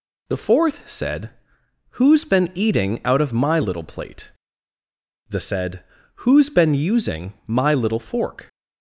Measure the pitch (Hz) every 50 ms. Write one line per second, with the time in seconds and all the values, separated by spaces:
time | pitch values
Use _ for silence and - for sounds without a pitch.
0 | _ _ _ _ _ _ 131 - - - 220 302 330 320 - - - - - -
1 | - 71 76 78 101 - _ _ _ _ _ _ _ _ _ _ _ _ _ -
2 | 247 277 311 294 - - 196 185 185 175 - 175 208 226 170 120 98 98 98 -
3 | - 123 131 139 151 135 117 113 135 151 160 165 135 98 87 87 80 - - -
4 | 76 - - - - - _ _ _ _ _ _ _ _ _ _ _ _ _ _
5 | _ _ _ _ _ _ 101 90 - - 104 95 90 92 90 - _ _ _ _
6 | _ _ _ - - 233 269 294 277 277 - 185 165 156 147 139 147 180 226 240
7 | - - 82 78 87 95 - _ _ - 113 123 131 147 151 135 113 107 110 117
8 | - - - 240 - - - - - - _ _ _ _ _ _